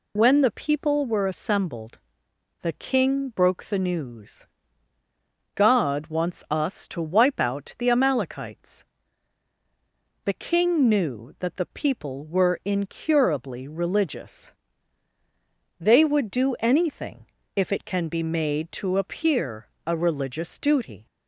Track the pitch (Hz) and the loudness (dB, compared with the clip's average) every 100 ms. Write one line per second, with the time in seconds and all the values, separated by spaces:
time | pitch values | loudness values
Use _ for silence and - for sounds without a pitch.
0 | _ 208 233 285 269 - - 294 302 294 | _ 2 4 6 2 0 -2 0 2 0
1 | 262 214 190 185 - 202 185 120 110 - | 0 0 -2 -4 -2 0 0 -6 -12 -16
2 | _ _ _ _ _ _ 170 - - 262 | _ _ _ _ _ _ -6 -6 -2 0
3 | 262 277 277 - 180 185 - 196 185 175 | 2 0 -4 2 2 0 -4 -2 0 -2
4 | 127 117 104 - - _ _ _ _ _ | -4 -10 -16 -20 -20 _ _ _ _ _
5 | _ _ _ _ _ - 208 247 156 143 | _ _ _ _ _ 2 4 4 2 -2
6 | 156 160 170 - - 156 156 - - - | -4 -2 -2 -4 -4 -2 -2 -6 -10 -8
7 | 160 185 269 - 127 139 - - 240 247 | 0 4 4 2 -2 -2 -10 -4 0 2
8 | 269 262 196 - 113 - - - _ _ | 2 0 -2 -6 -10 -12 -20 -20 _ _
9 | _ _ _ _ _ _ _ _ _ _ | _ _ _ _ _ _ _ _ _ _
10 | _ _ - - - 339 349 339 247 214 | _ _ -6 -4 -2 0 2 2 4 4
11 | 160 113 120 - 180 - 175 - 285 262 | 0 -4 -14 -6 -6 -4 -6 -2 -2 -2
12 | 143 135 151 175 180 180 - 202 202 - | -6 -8 -4 2 2 2 -2 -2 -2 -6
13 | - 302 220 143 135 123 135 156 175 202 | 2 4 4 0 -4 -10 -8 -4 0 0
14 | 180 120 - - - _ _ _ _ _ | 0 -6 -12 -18 -20 _ _ _ _ _
15 | _ _ _ _ _ _ _ _ 170 247 | _ _ _ _ _ _ _ _ 4 6
16 | 311 294 220 247 262 - 233 277 349 - | 6 2 0 -2 -2 0 2 2 0 -4
17 | 107 - - _ _ - 190 202 - 180 | -10 -10 -20 _ _ -4 -2 -2 -2 -4
18 | 165 165 160 165 151 147 160 - 190 190 | -2 -2 -2 -2 0 -2 -4 -6 -2 -2
19 | 190 - 320 277 139 107 - _ - 165 | -2 -2 0 0 -2 -8 -14 _ -4 0
20 | 170 143 135 151 170 - 285 294 - 98 | 0 0 -4 -4 -8 -4 0 0 -2 -14
21 | _ _ | _ _